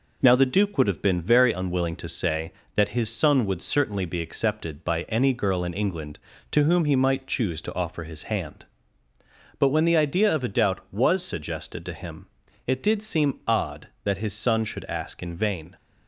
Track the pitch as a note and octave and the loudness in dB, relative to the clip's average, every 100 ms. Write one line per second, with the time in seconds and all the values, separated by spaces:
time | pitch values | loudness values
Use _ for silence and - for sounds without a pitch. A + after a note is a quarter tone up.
0 | _ _ A#2+ B2+ C3 F#3 G3+ G3+ A2 F2+ | _ _ 4 6 4 4 2 2 0 2
1 | G2+ F2+ E2+ A#2+ B2+ F2 F#2 F2 E2+ E2 | 0 0 2 4 4 0 -2 0 0 -4
2 | E2+ - F2 D#2+ E2 _ _ - G#2 A#2+ | -4 -2 -2 -2 -6 _ _ 0 0 0
3 | A2+ - D3+ C#3+ G2+ F2+ - D3 C#3 G2+ | -2 2 4 4 2 -2 0 -2 0 -2
4 | F2 F2 E2 - A2 G2+ E2 D#2 - E2 | -2 -4 -6 -2 -2 -2 -8 -6 -2 -2
5 | - A2 C#3 B2+ G2+ F#2 F2 E2+ G#2 E2 | -2 0 0 0 0 0 -2 -2 -2 -2
6 | D2+ D2 - - _ D3+ D3 F3 D3+ C3 | -8 -10 -18 -20 _ 2 4 2 2 2
7 | C3 C3+ - - G#2 D#2+ - F2+ E2+ - | 2 0 -4 -2 -2 -2 -6 -4 -4 -6
8 | D#2+ D#2 - G#2+ D#2 - - _ _ _ | -8 -10 -4 -4 -4 -12 -20 _ _ _
9 | _ _ _ _ - _ C#3 D3+ E3 E3 | _ _ _ _ -20 _ 2 4 4 4
10 | D3+ F3 G#3 D#3 A#2+ A#2+ G#2 F#2 _ G2 | 2 2 2 2 0 2 2 0 _ 0
11 | C3+ F#3 - E2+ D2+ D#2 - F2 E2+ D#2+ | 2 2 -2 -6 -4 -6 -6 -8 -8 -8
12 | E2+ D#2+ - _ _ _ - C3 G#3 G#3+ | -8 -10 -16 _ _ _ -4 -2 0 0
13 | - D#3+ C#3+ C#3 - A2 D#2 D2+ - _ | 0 2 0 0 0 0 0 -10 -16 _
14 | G2+ F#2+ G#2+ - B2 A2+ A2 - E2+ E2+ | -2 -2 -2 0 0 2 0 -6 -6 -6
15 | D#2+ - F2 E2+ G#2+ F2+ D#2 - _ _ | -6 -8 -8 -2 -2 -2 -8 -18 _ _